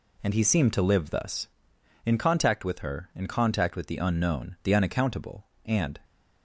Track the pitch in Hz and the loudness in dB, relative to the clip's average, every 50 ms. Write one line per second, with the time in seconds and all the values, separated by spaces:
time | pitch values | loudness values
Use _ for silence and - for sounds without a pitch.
0 | _ _ _ - - 101 95 110 107 - - 170 143 113 - 101 92 92 101 95 | _ _ _ -4 -4 0 2 2 2 4 4 4 4 4 4 2 4 4 4 2
1 | 78 73 - - - - - - - _ _ _ _ _ _ _ _ _ _ _ | 2 0 -4 -6 -4 -6 -10 -10 -10 _ _ _ _ _ _ _ _ _ _ _
2 | - 117 117 113 - 175 170 165 - 120 107 - - 92 87 - - 73 69 73 | 0 0 0 2 2 0 2 4 2 2 2 2 -2 -6 -4 -4 -4 -6 -6 -6
3 | 90 _ _ - 95 90 - 120 117 113 101 107 92 87 - 92 80 - 87 - | -10 _ _ -8 -8 -6 -2 0 0 0 2 0 0 0 -2 -6 -6 -6 -4 -2
4 | 87 92 87 85 87 87 80 67 - - 90 _ _ 95 98 104 98 90 - 127 | 0 0 0 2 0 0 0 -2 -4 -10 -14 _ _ 2 2 2 2 0 0 -2
5 | 131 131 104 90 - - - 101 - _ _ _ _ 110 113 104 82 69 71 - | -2 -2 -4 -6 -10 -10 -14 -16 -18 _ _ _ _ -2 -2 -2 -2 -4 -6 -12
6 | _ _ _ _ _ _ _ _ | _ _ _ _ _ _ _ _